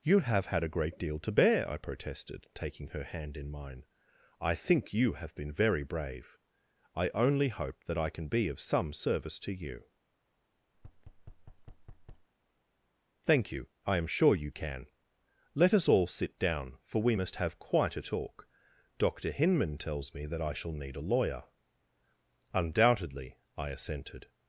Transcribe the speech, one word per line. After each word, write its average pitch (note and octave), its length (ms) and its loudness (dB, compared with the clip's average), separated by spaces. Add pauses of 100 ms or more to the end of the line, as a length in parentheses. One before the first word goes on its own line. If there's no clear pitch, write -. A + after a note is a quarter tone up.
"You F#3+ 160 6
have A2+ 280 2
had E2+ 160 2
a E2 60 -2
great D#2 280 0
deal D2+ 220 -2
to - 120 -2
bear," D#3+ 380 4
I D2+ 80 -4
protested, - 760 -8
taking D2 340 -6
her D2 140 -6
hand D2+ 340 -8
in C#2+ 140 -6
mine. C#2 340 -10 (540)
"I E2+ 160 0
think - 380 0
you A2 200 2
have D2+ 220 -8
been D2 160 -4
very F#2+ 320 2
brave. C#2 560 -6 (560)
I F2 140 0
only C#3 400 2
hope C#2+ 360 -6
that E2 140 -2
I D#2+ 100 0
can D#2 180 -6
be F#2+ 200 2
of C#2 120 -4
some F2 340 0
service - 460 -2
to - 120 -6
you." D2 340 -8 (3250)
"Thank C#3+ 300 2
you. C2+ 160 -8 (180)
I G2 120 2
am E2 100 0
sure C#3+ 280 6
you D2 160 -4
can. C2+ 360 -8 (680)
Let E3+ 200 4
us G3 140 4
all G2 200 8
sit - 320 -4
down, D2 420 -2
for - 220 -2
we A#2 120 4
must F#2 220 -2
have F2 240 -2
quite B2+ 380 2
a D2 40 -4
talk. - 460 -6 (500)
Doctor F2 340 0
Hinman A#2+ 460 2
tells D2 360 -4
me D2 140 -8
that D#2+ 140 -4
I D2+ 120 -2
shall E2 200 -6
need C#2 220 -8
a D2 140 -6
lawyer." F#2 340 0 (1080)
"Undoubtedly," E2+ 840 2 (200)
I D2 120 -4
assented. C#2 600 -8 (180)